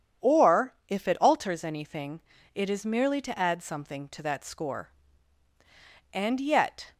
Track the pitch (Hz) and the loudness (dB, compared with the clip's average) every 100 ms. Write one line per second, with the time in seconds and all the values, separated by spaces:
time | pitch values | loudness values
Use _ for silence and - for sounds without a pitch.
0 | _ _ - 320 214 175 262 _ _ 196 | _ _ 4 6 8 6 2 _ _ -6
1 | - 170 226 302 202 170 165 151 151 160 | -2 4 4 4 -2 -6 -6 -8 -8 -10
2 | 143 160 _ _ _ - 196 202 214 226 | -10 -12 _ _ _ -6 -4 -2 -2 0
3 | 277 285 262 - 180 175 - 147 147 139 | 0 -2 -6 -2 -2 -2 -6 -10 -10 -12
4 | 143 - 151 139 - - 151 113 - _ | -12 -8 -6 -6 -8 -8 -6 -6 -10 _
5 | _ _ _ _ _ _ _ - - - | _ _ _ _ _ _ _ -20 -20 -20
6 | _ 190 208 262 277 285 156 - - | _ -6 -4 -2 2 2 2 -4 -20